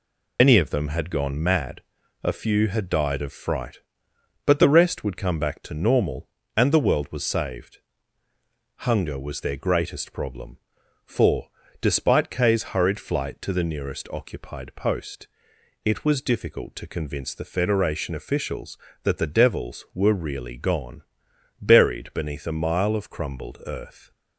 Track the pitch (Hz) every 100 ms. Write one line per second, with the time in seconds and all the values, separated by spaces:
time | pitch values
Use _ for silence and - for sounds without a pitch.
0 | _ _ _ - 135 110 76 76 73 80
1 | 76 73 71 71 85 90 65 - _ _
2 | _ _ - - 113 104 107 107 92 80
3 | 73 71 71 - - 73 60 - _ _
4 | _ _ _ _ - 143 143 156 175 -
5 | 104 - 95 82 73 - - 76 98 131
6 | 87 64 - _ _ - 131 156 113 78
7 | 71 76 - 92 71 60 - - _ _
8 | _ _ _ _ _ _ _ _ 123 113
9 | 80 69 71 71 - 71 92 87 82 73
10 | - - 69 64 58 64 _ _ _ _
11 | _ - 104 67 - _ _ - 104 -
12 | - 139 - - 120 113 - 95 92 101
13 | - 80 69 - - 90 85 73 69 67
14 | - 76 - - - 69 65 - 120 71
15 | - - - _ _ _ _ _ 107 110
16 | 151 143 - 117 78 - 58 - - 90
17 | 73 71 69 - - - 90 101 85 78
18 | - 78 - 151 - 62 58 - - _
19 | 98 90 82 110 120 85 60 - - 92
20 | 101 98 80 67 60 64 92 82 62 62
21 | _ _ _ _ _ _ 110 113 78 60
22 | 58 - 76 69 - 78 80 85 104 107
23 | - - 73 67 - - 82 67 58 -
24 | - _ _